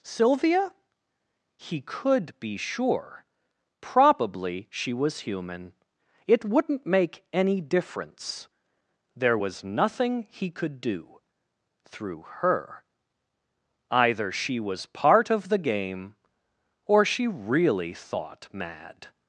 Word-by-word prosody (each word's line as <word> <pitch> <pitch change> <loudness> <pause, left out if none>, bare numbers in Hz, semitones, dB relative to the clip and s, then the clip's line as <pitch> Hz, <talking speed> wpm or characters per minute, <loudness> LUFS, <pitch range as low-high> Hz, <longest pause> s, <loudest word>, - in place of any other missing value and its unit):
Sylvia? 325 +11 +3 0.8
He 160 -6 -7
could 260 - 0
be 105 -3 -7
sure. 245 - -3 0.6
Probably 100 - +3
she 125 - -4
was 150 +5 -1
human. 90 -5 -8 0.5
It 230 0 +5
wouldn't 285 +4 +1
make 185 0 +1
any 190 +2 +2
difference. 180 +2 -4 0.7
There 120 -2 +3
was 100 -3 -4
nothing 220 - -1
he 200 -6 -6
could 155 -6 -7
do 105 -10 -6 0.6
through - - -11 0.2
her. - - 0 1.1
Either 120 -5 +3
she 120 +6 -2
was 95 -6 -6
part 215 +12 +5
of 210 -4 0
the 215 - +4
game 100 - -4 0.7
or 210 0 +7
she 245 +3 +1
really 115 - +1
thought - - -9
mad. - - -12
155 Hz, 105 wpm, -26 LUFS, -, 1.1 s, or